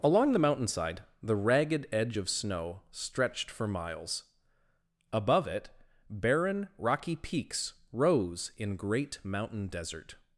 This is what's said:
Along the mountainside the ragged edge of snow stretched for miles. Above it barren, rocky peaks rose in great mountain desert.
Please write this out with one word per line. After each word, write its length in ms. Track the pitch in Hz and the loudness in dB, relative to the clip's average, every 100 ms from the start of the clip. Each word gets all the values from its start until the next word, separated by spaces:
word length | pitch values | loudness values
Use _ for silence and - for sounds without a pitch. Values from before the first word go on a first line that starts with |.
Along 280 | 147 196 285 | 6 6 6
the 80 | 233 | 6
mountainside 640 | 151 135 117 - 82 90 - _ | 4 4 0 0 -2 -4 -14 _
the 140 | 110 | 0
ragged 520 | 104 104 131 156 156 135 | 2 6 4 4 -2 0
edge 260 | 107 117 110 | 0 0 -2
of 120 | 90 | -2
snow 540 | - 107 90 85 95 _ | -4 -2 -4 -4 -8 _
stretched 580 | - - - 123 - - | -12 -6 0 0 -2 -10
for 160 | - 107 | -6 -4
miles. 680 | 92 82 78 82 - - _ _ _ _ _ _ _ _ | -2 -4 -8 -8 -10 -10 _ _ _ _ _ _ _ _
Above 380 | 110 104 170 135 | -2 4 2 2
it 220 | 98 - - - _ - | -6 -8 -20 -20 _ -14
barren, 600 | 104 113 147 185 202 196 - | -2 2 2 0 -2 -6 -2
rocky 380 | 110 143 - 160 | 0 0 -2 -6
peaks 640 | - 160 - - - - _ | -2 -4 -4 -6 -8 -12 _
rose 640 | 110 156 151 90 87 - - | 2 4 4 2 -6 -10 -6
in 200 | 104 95 | -6 -4
great 420 | 101 117 143 - | -2 -2 -2 -8
mountain 420 | 98 98 110 107 95 | -6 -4 -4 -6 -6
desert. 480 | 90 85 80 - - _ | -6 -8 -10 -14 -20 _